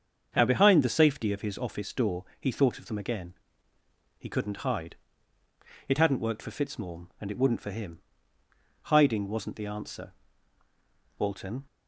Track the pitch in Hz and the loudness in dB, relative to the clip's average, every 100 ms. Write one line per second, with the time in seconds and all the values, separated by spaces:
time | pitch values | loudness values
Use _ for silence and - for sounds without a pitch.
0 | _ _ _ 131 117 123 202 185 117 - | _ _ _ 2 2 6 8 8 4 4
1 | 156 139 107 101 107 95 120 - 101 - | 4 4 -4 -2 -4 -4 -6 -6 -6 -2
2 | 110 90 - _ 135 - 131 - - 107 | -2 -2 -8 _ -4 2 2 2 -8 -6
3 | 98 110 87 - _ _ _ _ _ _ | -4 -6 -8 -16 _ _ _ _ _ _
4 | _ _ 104 135 104 101 135 104 82 - | _ _ -4 -2 -2 -4 -4 -4 -6 -16
5 | _ _ _ _ _ _ - - - 139 | _ _ _ _ _ _ -20 -20 -4 2
6 | 160 139 110 107 - - 143 - 92 85 | 4 2 -2 -4 -8 -6 -4 -4 -8 -8
7 | 87 _ 101 107 131 117 104 104 92 82 | -14 _ -8 0 0 0 -4 -6 -8 -12
8 | _ _ _ _ _ _ _ _ - 151 | _ _ _ _ _ _ _ _ 2 6
9 | 143 110 98 110 107 104 104 104 101 - | 6 2 -2 -4 -4 -6 -6 -6 -8 -12
10 | 92 _ _ _ _ _ _ _ _ _ | -14 _ _ _ _ _ _ _ _ _
11 | _ _ 104 101 95 123 139 _ | _ _ -4 -2 -8 -8 -10 _